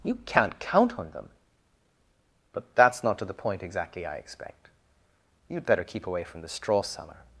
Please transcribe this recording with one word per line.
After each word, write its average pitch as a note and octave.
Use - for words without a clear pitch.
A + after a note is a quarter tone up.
You A#3+
can't G#2+
count A#3
on D#2+
them. -
But -
that's B2
not G#2+
to G#2+
the F#2+
point, G2
exactly, F2
I D2+
expect. -
You'd E3
better F2+
keep -
away F2+
from E2
the E2
'Straw G2+
Cellar.' -